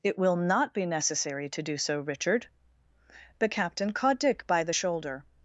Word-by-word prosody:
"It 200 -1 0
will 185 -2 +3
not 185 +12 +2
be 195 -4 -2
necessary 150 -3 0
to 155 +3 -6
do 155 -2 -4
so, 145 +1 -1
Richard." 145 -1 -1 0.9
The 225 -1 +2
captain 200 0 -1
caught 265 +3 +2
Dick 275 -5 +1
by 175 -2 +3
the 170 +1 -3
shoulder. 160 -6 -2
170 Hz, 175 wpm, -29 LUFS, 150-200 Hz, 0.9 s, will